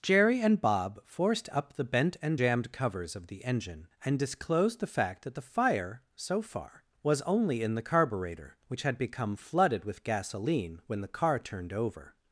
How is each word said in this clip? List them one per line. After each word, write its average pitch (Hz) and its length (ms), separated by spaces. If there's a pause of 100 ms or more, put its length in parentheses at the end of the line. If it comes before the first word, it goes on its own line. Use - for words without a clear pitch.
Jerry 220 380
and 214 180
Bob 101 440
forced 214 460
up 143 240
the 143 100
bent 131 400
and 156 160
jammed 120 340
covers 95 460
of 90 100
the 95 180
engine, 95 440 (160)
and 139 120
disclosed 160 640
the 202 80
fact 95 380
that 131 100
the 147 80
fire, 120 600 (120)
so - 260
far, - 440 (180)
was 147 200
only 170 420
in 110 100
the 113 80
carburetor, 92 720 (120)
which 127 140
had 131 140
become 113 380
flooded 139 500
with 101 200
gasoline 101 840
when 104 140
the 101 80
car 156 320
turned 90 320
over. 101 420 (180)